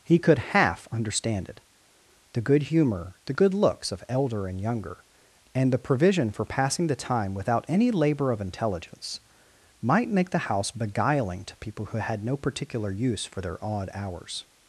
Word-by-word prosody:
He 170 +1 +6
could 160 -2 +6
half 200 -1 +3
understand 110 -4 -2
it: - - -16 0.7
the 120 - -1
good 140 +5 +4
humor, 120 - +1
the 140 - -4
good 195 +6 +5
looks 195 - +2
of 100 -3 -8
elder 120 -6 -1
and 95 0 -7
younger, 115 +1 -5 0.5
and 130 0 +3
the 130 - +3
provision 140 - +3
for 110 - -4
passing 135 +9 0
the 140 - +1
time 115 -6 -2
without 115 +4 -1
any 225 +10 +4
labor 150 - +2
of 110 - -3
intelligence, 95 -2 -5 0.6
might 205 - +4
make 185 -4 +2
the 175 - -1
house 100 0 0
beguiling 110 -3 -1
to - - -13
people 110 -1 -10
who 110 - -7
had 110 0 -3
no 135 +5 -2
particular 135 -7 -4
use 115 0 -1
for - - -10
their - - -8
odd 105 -3 -4
hours. 95 -4 -8
120 Hz, 175 wpm, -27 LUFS, 100-145 Hz, 0.7 s, He